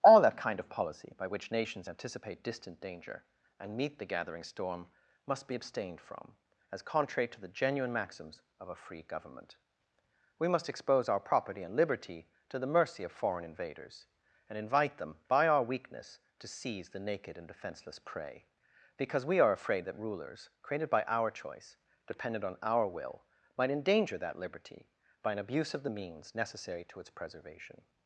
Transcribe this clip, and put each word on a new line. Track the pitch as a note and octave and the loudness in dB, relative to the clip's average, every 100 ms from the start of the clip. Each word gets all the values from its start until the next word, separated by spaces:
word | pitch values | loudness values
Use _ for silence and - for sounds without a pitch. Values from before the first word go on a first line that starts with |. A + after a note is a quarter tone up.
All | G3+ A3 | 12 12
that | B2 - | 10 6
kind | A#2 G2+ | -2 -2
of | - | -4
policy | - F2 D2+ - - | -2 -2 -4 -16 -6
by | F#2+ | -4
which | G2 - | -4 -2
nations | A2+ A2 G2+ F#2 | -2 -2 -6 -10
anticipate | E2+ B2 - G#2+ F2 | -10 -10 -8 -10 -8
distant | A#2+ A2+ - E2+ | -8 -8 -12 -10
danger, | G2 F2 - - _ _ _ _ | -10 -10 -12 -14 _ _ _ _
and | G2+ A2 | -8 -4
meet | D3 C#3+ | -4 -4
the | G2 | -4
gathering | F2+ E2+ E2 | -4 -4 -8
storm, | E2 - F#2 F2 F2 _ _ _ - | -10 -6 -4 -4 -10 _ _ _ -6
must | C3 - | -6 -4
be | B2 | -8
abstained | - - F#2+ E2 | -6 -8 -8 -10
from, | - - - _ _ _ _ | -14 -16 -16 _ _ _ _
as | F#2+ | -12
contrary | - D#3 C#3 - A#2+ | -2 -2 0 -2 -4
to | - | -6
the | F#2+ | -14
genuine | - C3+ C#3 B2 | -2 0 0 -2
maxims | A#2+ F#2+ - D#2+ - _ _ | -2 -4 -10 -16 -18 _ _
of | F2+ | -12
a | F2 | -12
free | - E2 | -12 -16
government. | D#2+ D#2 D#2+ B1+ G1+ - _ _ _ _ _ _ _ _ | -8 -10 -8 -18 -18 -20 _ _ _ _ _ _ _ _
We | E3+ | 2
must | E3+ - | 2 0
expose | - - C3+ A#2+ | -4 4 4 6
our | G2+ | 0
property | - C3 - G2 | 4 2 2 -10
and | F2 A2+ | -2 2
liberty | D#3+ B2 - E2+ - _ _ | 2 2 -4 -14 -16 _ _
to | C3 | -6
the | C3 | 2
mercy | E3 D#3+ - | 4 2 -2
of | F2 | -10
foreign | - G#2+ F2+ | -2 -2 -2
invaders, | E2+ E2 E2+ C#2+ C2+ - _ _ _ _ _ | -8 -8 -10 -10 -16 -20 _ _ _ _ _
and | G#2+ | -8
invite | G#2+ C#3 D3 - | 0 2 2 -2
them | D#2 D#2+ _ | -10 -10 _
by | C3+ E3 | 4 6
our | D3 | 4
weakness | A#2 B2+ - A#2+ - - _ _ | 2 -4 -6 -14 -14 -20 _ _
to | A#2 | -16
seize | - B2+ G2+ E2+ | -8 -8 -8 -10
the | F#2+ | -8
naked | G2+ G2+ - E2+ | -6 -6 -8 -14
and | E2+ | -16
defenseless | - G2+ D#2+ - - | -12 -12 -10 -16 -14
prey, | - - D2 A#1+ _ _ _ _ _ - | -12 -10 -10 -12 _ _ _ _ _ -8
because | C3+ C#3+ C3 | -2 -2 2
we | F#3+ | 6
are | A#2+ | 6
afraid | F#2+ - G2 | 6 0 -2
that | F2+ - | -2 -6
rulers, | A2 F#2+ C#2 - - _ | -6 -6 -8 -14 -20 _
created | - C#3+ D#3 | -6 -4 2
by | A2 G#2 | 2 2
our | A2+ A2+ | 0 0
choice, | - - - - _ _ _ - | -4 -12 -14 -18 _ _ _ -12
dependent | - A#2+ A2 G2 | -6 -4 -2 -4
on | F#2 | -4
our | A2 A#2 G2+ | 0 2 2
will, | E2+ C2 - _ _ _ - | -2 -8 -10 _ _ _ -2
might | C3 | 0
endanger | C#3+ C#3 G#3+ G3 F2 | 2 4 4 2 -2
that | E2+ D#2 | -6 -6
liberty, | F2+ - - - - _ _ _ | -10 -10 -18 -20 -20 _ _ _
by | G#2+ | -4
an | G#2 | -4
abuse | G2+ C#3 D3 | -2 -2 -2
of | D#3 | -4
the | C#3 | -4
means | G#2 F#2 E2 - | -4 -8 -12 -10
necessary | A2 A2 - - F2 | -4 -4 -6 -8 -8
to | F2 F#2+ | -8 -14
its | F2+ | -16
preservation. | - E2 E2 E2 - - - _ _ | -10 -10 -10 -18 -18 -18 -20 _ _